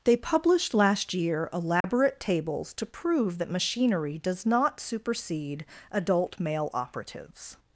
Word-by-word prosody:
They 240 -1 +6
published 335 +5 +3
last 200 -3 +4
year 165 -2 -1
elaborate 185 +11 +1
tables 160 -5 -2
to 225 - -6
prove 235 - -1
that 170 -1 -4
machinery 180 -5 +1
does 185 +4 -4
not 245 +6 +3
supersede 175 - -5 0.3
adult 185 -2 0
male 155 -3 -2
operatives. 125 0 -8
185 Hz, 125 wpm, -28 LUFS, 165-235 Hz, 0.3 s, They